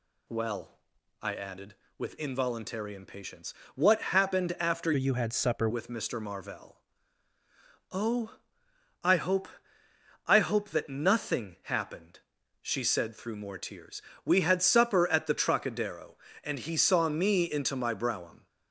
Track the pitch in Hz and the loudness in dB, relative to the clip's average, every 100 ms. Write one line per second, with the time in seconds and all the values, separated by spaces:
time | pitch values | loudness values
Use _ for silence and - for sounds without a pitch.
0 | _ _ _ 113 113 101 82 _ _ _ | _ _ _ -4 -2 -4 -8 _ _ _
1 | _ _ 107 101 98 95 101 - _ _ | _ _ -6 -6 -8 -10 -14 -18 _ _
2 | 123 - 147 127 127 117 107 113 104 98 | -8 -6 -4 -2 -2 -2 -6 -6 -6 -10
3 | 95 101 95 85 - - - - 170 220 | -12 -12 -12 -12 -14 -16 -18 2 4 4
4 | - 185 196 185 175 170 170 165 165 143 | 4 2 2 0 0 -2 -2 0 0 2
5 | 135 127 117 - 127 117 110 117 - 120 | 2 0 -2 0 0 2 0 0 -4 -6
6 | - 117 107 98 98 87 92 - _ _ | -4 -6 -6 -8 -8 -12 -16 -20 _ _
7 | _ _ _ _ _ _ - _ _ 185 | _ _ _ _ _ _ -20 _ _ -2
8 | 220 240 220 - _ _ _ _ _ _ | 0 0 -4 -12 _ _ _ _ _ _
9 | 180 180 170 190 190 - _ _ _ _ | 4 4 4 0 -2 -20 _ _ _ _
10 | _ - - 208 156 208 208 156 - 135 | _ -14 4 4 6 0 2 -4 -2 0
11 | 165 220 - 143 101 87 - 120 98 90 | 2 2 0 -2 -2 -12 -4 -4 -4 -10
12 | 82 - _ _ _ _ - 139 117 - | -14 -20 _ _ _ _ -6 -2 0 0
13 | 113 110 117 107 101 95 - 95 82 - | -2 -6 -8 -6 -6 -8 -10 -12 -14 -16
14 | - - - 185 160 185 - 233 233 190 | -16 -10 2 4 4 4 6 4 4 4
15 | 175 160 - 143 - 139 135 120 107 85 | 4 2 2 0 2 2 0 -4 -4 -6
16 | 85 - - - 151 143 127 165 - 180 | -14 -18 -20 -12 -8 -6 -4 0 4 4
17 | 165 151 196 196 170 151 139 131 120 104 | 4 2 2 2 2 -2 -2 -2 -2 0
18 | 120 101 85 - _ _ _ | -2 -2 -8 -18 _ _ _